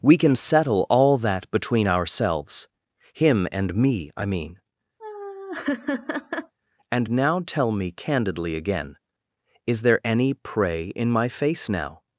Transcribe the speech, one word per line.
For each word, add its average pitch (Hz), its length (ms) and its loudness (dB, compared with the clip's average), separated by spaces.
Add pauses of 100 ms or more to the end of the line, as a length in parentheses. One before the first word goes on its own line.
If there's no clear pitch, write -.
We 147 160 8
can 147 180 4
settle 143 540 2
all 135 300 6
that 101 320 -2
between 110 360 2
ourselves, 87 800 -2 (460)
him 120 380 4
and 95 240 -2
me, 110 420 0
I 101 80 -4
mean. 87 320 -4 (2250)
And 120 180 0
now 139 360 0
tell 131 260 0
me 95 200 -2
candidly 87 640 -2
again, 78 420 -4 (680)
Is 117 160 -2
there 117 240 4
any 123 300 2
"prey" 87 600 -2
in 117 160 -2
my 117 160 2
face 147 420 -4
now? 78 320 -4 (180)